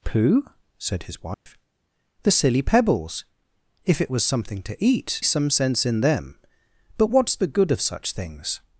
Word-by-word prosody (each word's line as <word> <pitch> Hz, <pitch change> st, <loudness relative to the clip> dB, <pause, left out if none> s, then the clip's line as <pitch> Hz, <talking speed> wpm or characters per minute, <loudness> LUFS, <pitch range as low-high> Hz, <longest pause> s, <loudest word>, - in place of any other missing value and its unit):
'Pooh!' 125 Hz, -, +2 dB, 0.3 s
said -, -, -5 dB
his -, -, -13 dB
wife, -, -, -13 dB, 0.7 s
'the 205 Hz, -, +4 dB
silly 135 Hz, -8 st, +4 dB
pebbles! 140 Hz, -, +1 dB, 0.6 s
If 180 Hz, -6 st, +2 dB
it -, -, -2 dB
was 125 Hz, -4 st, 0 dB
something 110 Hz, -6 st, -2 dB
to 110 Hz, -, -6 dB
eat, 250 Hz, -1 st, +1 dB
some 145 Hz, -3 st, +1 dB
sense 130 Hz, -3 st, +2 dB
in 115 Hz, -3 st, -1 dB
them; 135 Hz, -, -1 dB, 0.6 s
but 220 Hz, 0 st, +2 dB
what's 260 Hz, 0 st, +3 dB
the 190 Hz, -, -1 dB
good 195 Hz, 0 st, +1 dB
of -, -, 0 dB
such -, -, -2 dB
things?' 80 Hz, -5 st, -7 dB
135 Hz, 165 wpm, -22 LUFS, -, 0.7 s, the